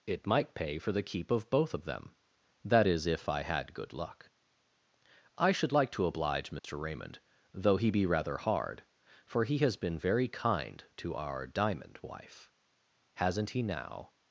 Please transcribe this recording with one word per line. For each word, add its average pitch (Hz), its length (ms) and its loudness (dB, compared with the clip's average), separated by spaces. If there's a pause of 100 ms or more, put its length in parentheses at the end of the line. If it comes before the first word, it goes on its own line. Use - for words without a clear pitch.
It 92 180 -4
might 127 300 0
pay 76 240 -4
for 107 120 -2
the 101 120 0
keep 87 260 -6
of 113 200 0
both 156 240 2
of 71 120 -6
them, 64 300 -10 (480)
that 110 240 6
is, 82 200 4
if 80 220 0
I 73 140 -2
had 76 320 -4
good - 180 -10
luck. - 380 -10 (1080)
I 185 140 4
should 135 200 0
like 139 200 4
to 95 140 2
oblige 73 460 -2
Mister - 260 -8
Raymond, 73 420 -8 (320)
though 95 240 4
he 110 140 4
be 98 160 4
rather 76 320 0
hard, 76 460 -2 (420)
for 113 180 0
he 139 140 0
has 127 180 2
been 85 220 -2
very 113 300 2
kind 71 560 -2 (140)
to 85 160 -6
our 67 320 -6
Diamond, 85 560 -2
wife. - 480 -16 (640)
Hasn't 95 360 0
he 127 120 -2
now?" 69 480 -6 (200)